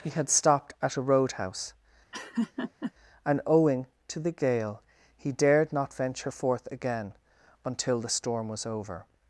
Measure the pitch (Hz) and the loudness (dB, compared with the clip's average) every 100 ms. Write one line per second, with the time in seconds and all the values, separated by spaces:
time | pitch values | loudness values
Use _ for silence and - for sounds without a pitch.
0 | 160 160 143 - 160 143 - - 139 - | -4 -4 2 4 6 4 0 -4 -2 -2
1 | 131 135 131 - 95 - - _ _ _ | 4 4 4 -2 -6 -6 -12 _ _ _
2 | _ - - - - - - _ 277 _ | _ -16 -6 -4 -4 -4 -10 _ -12 _
3 | _ _ 151 143 - 160 156 127 131 _ | _ _ -2 -2 4 4 6 2 -4 _
4 | - 165 165 165 135 120 107 101 _ _ | -12 -6 -4 0 0 2 -2 -8 _ _
5 | _ _ 143 131 143 151 156 147 135 - | _ _ -10 2 4 6 4 -2 -4 -4
6 | 131 131 139 - 135 123 - 127 127 117 | -4 -4 -10 -2 0 0 -4 -6 -4 -4
7 | 101 - _ _ _ _ 131 123 - 120 | -6 -12 _ _ _ _ -8 -4 -2 -2
8 | 117 - 127 117 110 107 113 110 101 85 | -2 -4 -2 -4 -4 -6 -6 -6 -6 -10
9 | - _ | -12 _